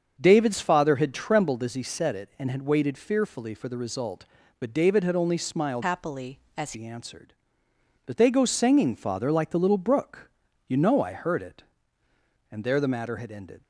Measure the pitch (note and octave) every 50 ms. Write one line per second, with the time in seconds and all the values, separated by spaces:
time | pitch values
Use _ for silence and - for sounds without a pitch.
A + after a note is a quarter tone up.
0 | _ _ _ - C3 F3 G3+ A3+ A3 A#3 G3 - - - E3 D3 D3 D3+ D3 B2
1 | D3+ C#3 B2 - - - G#3+ G#3+ G3 D3+ C3 A2+ B2+ A#2+ - C3 A#2+ - - -
2 | E3+ D3+ A2 F#2+ G2+ _ _ - C#3 C3 B2+ C3 C#3 C#3 D3+ D3+ D3 C#3+ C3+ -
3 | - - G#3 G#3 G#3 - - C#3 A2+ A2 G#2+ - - B2+ B2 A#2+ B2 A2+ - C3+
4 | B2 G#2+ F2+ _ - _ _ _ _ _ _ _ C3 A2+ A2+ D#3 E3 F#3 G3 G#3+
5 | F3+ F3+ F3 F3+ E3+ E3+ F3 E3+ - - - E3 D3+ C#3+ B2+ A#2+ A#2+ F3+ F3+ -
6 | - E3 C#3+ C3+ B2+ B2+ C3+ _ _ _ _ - D3+ - - A2 A2 A2+ A#2 A#2+
7 | A#2+ - - - - _ _ _ _ _ _ _ _ _ _ _ _ _ _ _
8 | _ - B2 - A3+ C4 A#3 C4+ B3+ - - - A#3 B3 C#4 D4 G3 C3 G#2 -
9 | - G#2+ F#2 F#2+ A2 C#3 D#3 D#3+ D#3 - - E3+ F3+ F#3+ G#3 F#3+ E3+ A3+ C4+ C#4
10 | - _ - - - _ _ _ _ _ _ _ _ _ C3 C#3 D#3 G#3 - -
11 | A2 F#2 F#2+ - - E3 F3 C#3 F#2 F2 _ - _ _ _ _ _ _ _ _
12 | _ _ _ _ _ _ _ _ _ _ - G#2+ G#2 A#2+ C3+ D3 C#3+ C3 B2+ A#2
13 | A#2 A2+ A#2 G2+ A#2+ G#2+ G#2+ G#2 F#2+ - - - _